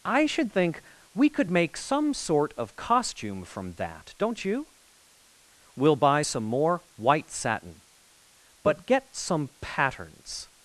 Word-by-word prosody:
I 275 +7 +4
should 300 -5 0
think 175 -5 +1 0.3
we 280 +10 +5
could 285 -7 -1
make 170 -3 +2
some 285 +1 0
sort 150 - +1
of 115 -4 -7
costume 110 - -1
from 90 0 -11
that, 80 -2 -9
don't 215 +2 -2
you? 240 - -3 1.1
We'll 150 +3 +5
buy 145 0 +5
some 130 -6 -1
more 155 +10 +1
white 145 +1 +3
satin 90 -9 -4 0.8
but - - +2
get 265 +1 +2
some 150 -7 -2
patterns." 130 - -4
155 Hz, 135 wpm, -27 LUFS, -, 1.1 s, we